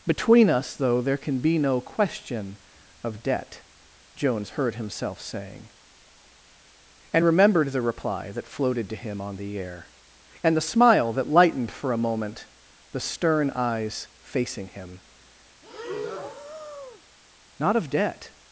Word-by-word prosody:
"Between 230 -3 +6
us, 125 +3 0
though, 125 -3 +1
there 135 +2 0
can 140 -2 -3
be 160 +5 +2
no 135 -3 +2
question 125 - -4 0.5
of 115 -1 -7
debt," - - -4 0.5
Jones 115 -7 -2
heard 125 -6 -2
himself 110 -3 -7
saying, - - -10 1.4
and 165 +1 +5
remembered 170 -3 +5
the 130 -1 -1
reply 120 -1 -4
that - - -8
floated 125 -6 -2
to 110 - -6
him 105 -3 -8
on 100 0 -8
the 100 +1 -8
air 90 -3 -10 0.6
and 165 0 +4
the 155 - +2
smile 225 - +6
that 130 +2 -2
lightened 155 -7 +5
for 135 - -4
a 120 - 0
moment 110 -2 -3 0.4
the - - -5
stern 155 -4 +1
eyes 115 -3 -3
facing 125 -7 -4
him. 90 -2 -15 2.6
"Not - - +2
of - - 0
debt - - -2
125 Hz, 135 wpm, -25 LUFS, 110-155 Hz, 2.6 s, Between